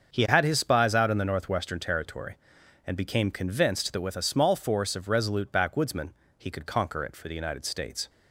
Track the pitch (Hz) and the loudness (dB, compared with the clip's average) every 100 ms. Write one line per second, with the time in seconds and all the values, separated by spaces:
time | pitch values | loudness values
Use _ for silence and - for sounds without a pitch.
0 | _ - 113 151 151 151 - 120 117 110 | _ 0 4 6 4 0 4 4 6 4
1 | 113 104 98 95 - 92 - 87 - 82 | 4 2 2 -2 0 -4 -2 -6 -2 -2
2 | 78 - - - _ - - _ - 90 | -2 -10 -12 -14 _ -20 -20 _ -8 -4
3 | 95 117 101 - 92 110 156 95 - 95 | 0 2 0 0 -4 2 2 2 -4 -4
4 | 92 92 - 135 156 190 - 104 101 95 | -4 -4 -2 2 2 2 0 0 0 -4
5 | 95 113 107 104 101 95 90 - 156 82 | 0 0 2 -2 0 0 0 0 -2 -4
6 | 82 - _ _ 92 - 80 117 95 78 | -8 -12 _ _ -10 -10 -4 -2 -2 -4
7 | 71 - - 82 80 69 - - 64 - | -6 -10 -10 -6 -6 -6 -8 -6 -8 -8
8 | - _ _ | -12 _ _